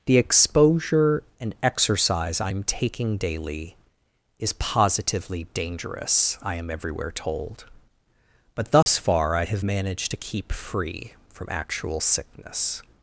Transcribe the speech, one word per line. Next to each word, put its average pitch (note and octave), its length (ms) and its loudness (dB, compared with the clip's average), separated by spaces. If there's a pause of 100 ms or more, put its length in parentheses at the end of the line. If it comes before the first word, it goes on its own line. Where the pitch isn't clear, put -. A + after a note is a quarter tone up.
The B2+ 120 6
exposure D3+ 1040 4 (160)
and A2+ 220 -6
exercise F#2 800 0
I G2 100 -2
am G2 140 -4
taking A2+ 540 -2
daily D#2+ 600 -4 (600)
is A2 140 -4
positively F#2+ 1000 0
dangerous, - 880 -2
I F#2 140 -4
am E2+ 160 -6
everywhere D#2+ 400 -4
told, D#2+ 540 -6 (920)
but A2+ 160 -4
thus - 260 6
far D#2+ 380 2
I E2+ 100 2
have G2+ 200 -2
managed G2 500 -2
to - 60 -2
keep - 360 -8
free - 600 -6 (180)
from - 180 -12
actual D#2+ 500 -4
sickness. - 840 -4 (200)